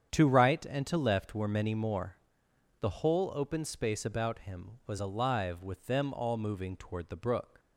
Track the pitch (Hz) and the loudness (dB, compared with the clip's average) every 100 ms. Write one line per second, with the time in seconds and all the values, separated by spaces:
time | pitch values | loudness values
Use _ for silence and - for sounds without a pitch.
0 | _ - 147 131 127 160 - 143 135 170 | _ 4 8 8 8 4 -2 -6 -2 0
1 | 123 98 - 107 104 104 107 110 110 98 | 4 2 0 -4 0 0 0 0 -2 -2
2 | 92 - _ _ _ _ _ _ 104 - | -4 -12 _ _ _ _ _ _ -4 0
3 | 156 175 190 143 139 160 156 - 117 107 | 0 2 0 -2 -4 -4 -6 -4 -2 -2
4 | 113 113 113 113 - 92 90 117 - 101 | -4 -2 -2 -4 -10 -12 -12 -16 -8 -4
5 | 101 101 131 120 92 87 95 92 - 131 | -4 -2 0 0 -2 -4 -8 -10 -2 -2
6 | 143 - 120 117 107 98 92 92 - 90 | -2 -4 -4 -2 -2 -4 -6 -8 -8 -8
7 | 82 87 120 120 - - _ | -8 -6 -2 -2 -4 -20 _